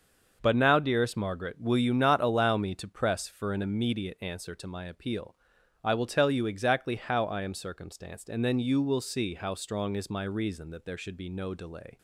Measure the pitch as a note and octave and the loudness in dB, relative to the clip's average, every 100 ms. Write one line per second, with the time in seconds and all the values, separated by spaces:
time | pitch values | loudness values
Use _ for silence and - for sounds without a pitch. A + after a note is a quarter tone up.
0 | _ _ _ _ A2+ A#2 C3+ D3+ C#3 A#2+ | _ _ _ _ 2 6 6 6 4 2
1 | A#2+ A2 F#2+ F2 F2+ - A2 B2 A#2+ B2 | 2 0 -4 -4 -8 -6 0 2 4 4
2 | C3+ C#3+ A#2+ A2+ A#2 G#2+ G2+ F#2 G2+ - | 4 4 4 4 4 4 0 -4 -10 -2
3 | A2+ F#2 - - G2+ G2 G2 G#2 A#2+ A2 | 0 0 -4 -6 -4 -2 -2 0 0 -2
4 | F#2+ - F#2+ F2 - E2+ F#2 F2+ F2+ E2 | -4 -6 -8 -8 -10 -12 -10 -10 -10 -10
5 | B2+ G#2+ - _ _ _ _ _ A2 A2+ | -6 -6 -8 _ _ _ _ _ 0 0
6 | A#2+ - C#3+ C3 A2+ G2 B2 C3 - A#2+ | 2 4 4 4 0 0 2 2 0 -6
7 | - A#2+ G#2+ G#2 G2 F#2+ F#2+ F2+ F#2 - | 0 0 0 -2 -4 -6 -10 -10 -14 -14
8 | F2+ F2 - A2+ A#2+ B2+ A#2+ C#3 C#3 C3 | -14 -14 -6 -2 2 2 2 2 2 0
9 | - C3+ G#2 F2 G2 F#2+ - G#2 G2+ G2+ | -2 -2 -2 -4 -6 -6 -4 -2 -2 -2
10 | F#2+ G2+ G2 G#2 A2 E2 E2 E2 - F2+ | -4 -4 -4 -2 -2 -4 -10 -10 -10 -8
11 | - F2+ F#2 F#2 F#2+ F#2 F2 E2 E2+ - | -10 -8 -8 -6 -6 -6 -10 -12 -16 -18